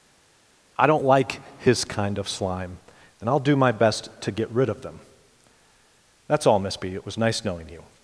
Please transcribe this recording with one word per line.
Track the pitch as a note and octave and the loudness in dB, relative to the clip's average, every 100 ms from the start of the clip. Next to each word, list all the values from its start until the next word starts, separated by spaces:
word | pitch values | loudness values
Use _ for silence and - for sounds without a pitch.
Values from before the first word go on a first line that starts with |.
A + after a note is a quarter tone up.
| _ _ _ _ _ _ _ - | _ _ _ _ _ _ _ 2
"I | C3+ | 2
don't | D#3 | 4
like | C3 C3+ C3 - - - | 4 2 2 -6 -16 0
his | - A#2 | 2 2
kind | - - G2+ G2+ | -2 -4 -4 -4
of | G2 | -6
slime, | - G2 F#2 F#2 F2+ - - - _ | -6 -4 -4 -8 -14 -20 -20 -20 _
and | G#2+ | -2
I'll | D3 | 0
do | C3 | 2
my | C#3+ B2+ | 4 4
best | G#2+ A2+ - - - | 6 2 2 -10 -10
to | - | -6
get | G#2 A2 | -4 -2
rid | A2+ B2+ | 0 0
of | G2+ | -2
them. | E2+ D#2 - _ _ _ _ _ _ _ _ _ _ _ - | -10 -16 -20 _ _ _ _ _ _ _ _ _ _ _ -2
That's | D3 | 2
all, | C3+ G#2 | 4 2
Miss | F#2+ | 0
B; | - F#2 | -6 -8
it | F#2+ | -8
was | - A2 | -10 -2
nice | A2+ A2 | -2 -2
knowing | G#2 F2 D#2 | -6 -8 -12
you." | E2 - _ | -20 -20 _